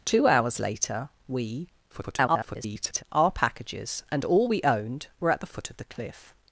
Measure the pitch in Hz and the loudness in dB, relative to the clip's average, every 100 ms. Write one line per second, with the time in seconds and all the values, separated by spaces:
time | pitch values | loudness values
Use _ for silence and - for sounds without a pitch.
0 | - 226 277 135 120 - 101 107 - 110 | 4 4 6 6 2 -2 -4 -2 -4 -4
1 | 143 _ - 127 113 120 175 _ _ - | -8 _ -6 -4 -4 -6 -10 _ _ -10
2 | - - 127 - - - 110 107 - - | -6 0 2 2 0 -8 -8 -6 -6 -8
3 | - 151 170 - 120 - - - 104 - | -2 2 2 2 -2 -2 -10 -8 -8 -10
4 | - 143 - 180 240 208 143 110 110 135 | -4 -2 4 4 4 2 2 2 -2 -8
5 | - _ 170 - - - - - - - | -12 _ 0 0 -4 -10 -12 -14 -14 -10
6 | 107 - - _ _ | -10 -12 -20 _ _